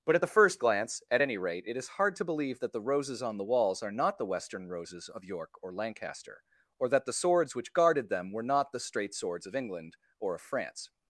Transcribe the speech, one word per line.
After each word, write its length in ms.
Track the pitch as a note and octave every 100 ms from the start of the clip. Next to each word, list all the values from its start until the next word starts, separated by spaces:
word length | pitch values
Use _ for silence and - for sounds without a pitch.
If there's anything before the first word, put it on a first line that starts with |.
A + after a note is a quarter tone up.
But 120 | -
at 80 | E3
the 60 | F3
first 340 | - G3+ -
glance, 420 | A#2+ G2+ A#2 - _
at 140 | B2
any 160 | C#3 G#2
rate, 260 | F2+ F2 G2+
it 120 | A#2+
is 180 | B2+ -
hard 220 | G3+ F3+
to 80 | F3
believe 340 | D#3 C#3 B2
that 140 | A#2
the 80 | A#2
roses 400 | A2 C#3+ C#3 A#2
on 160 | A#2+ G#2
the 80 | G2+
walls 360 | B2 G#2 F#2+
are 100 | G#2
not 260 | G#2+ F3 G#3
the 80 | G#2
Western 420 | F2+ - G2 F2+
roses 400 | F2 E2+ F2 F2
of 160 | -
York 280 | F#2 F2+ D#2+ -
or 100 | F#2
Lancaster, 720 | F2+ A2 A2 E2 C#2+ - - _ _ _ _
or 120 | B2+
that 160 | C3+ -
the 80 |
swords 420 | - F3+ F3 D3+ B2+
which 160 | -
guarded 380 | - E3+ D3 G#2
them 220 | F#2+ F#2
were 120 | G#2+
not 300 | A#2+ C#3 C#3
the 60 | B2
straight 340 | - A2+ G2+
swords 320 | - G2 F2 F#2+
of 100 | B2
England 400 | A#2+ F2+ D#2+ - _ _
or 160 | G#2 E2
of 60 |
France. 480 | - C3 D2 - - _